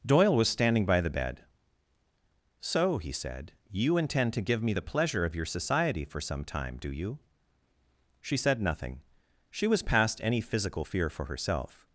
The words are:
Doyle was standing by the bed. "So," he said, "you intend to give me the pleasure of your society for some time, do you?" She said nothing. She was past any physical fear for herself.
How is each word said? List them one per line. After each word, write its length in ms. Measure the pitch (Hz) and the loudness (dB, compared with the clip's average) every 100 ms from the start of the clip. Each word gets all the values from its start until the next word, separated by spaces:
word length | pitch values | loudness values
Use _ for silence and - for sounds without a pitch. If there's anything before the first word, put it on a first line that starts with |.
Doyle 320 | 117 147 202 | 6 6 8
was 140 | 131 113 | 6 2
standing 380 | - 117 117 98 | 2 4 4 4
by 120 | 90 | 4
the 120 | 82 | 4
bed. 320 | 71 64 65 _ _ _ _ _ _ _ _ _ _ _ _ | -2 -4 -6 _ _ _ _ _ _ _ _ _ _ _ _
"So," 380 | - 165 185 135 | -4 0 2 0
he 140 | 78 | -4
said, 420 | - 67 64 82 _ _ | -8 -8 -10 -12 _ _
"you 280 | 95 131 170 | -2 2 2
intend 360 | 156 139 120 | 0 0 0
to 140 | 110 95 | -2 -2
give 160 | 117 | 0
me 100 | 113 | 0
the 180 | 101 - | -2 -2
pleasure 360 | 147 165 104 85 | -2 0 0 0
of 80 | |
your 120 | 82 80 | -2 -4
society 580 | 87 - 143 170 90 | -6 -2 0 0 -2
for 160 | 69 73 | -6 -8
some 240 | - 71 | -6 -6
time, 340 | 73 76 65 65 | -6 -6 -6 -8
do 140 | 71 | -8
you?" 260 | 69 95 143 _ _ _ _ _ _ _ _ _ _ | -6 -8 -8 _ _ _ _ _ _ _ _ _ _
She 160 | - 143 | -4 0
said 240 | 139 123 | 2 2
nothing. 400 | 95 76 62 67 _ _ _ _ _ | 0 -2 -6 -12 _ _ _ _ _
She 160 | - 214 | -4 0
was 160 | 220 | 2
past 380 | - 113 110 - | 2 2 2 0
any 180 | 113 120 | -2 -2
physical 440 | - 110 98 - | -2 -4 -4 -6
fear 260 | 73 95 80 | -4 -2 -2
for 180 | - 71 | -4 -8
herself. 560 | 71 - 78 - - _ | -6 -2 -4 -4 -14 _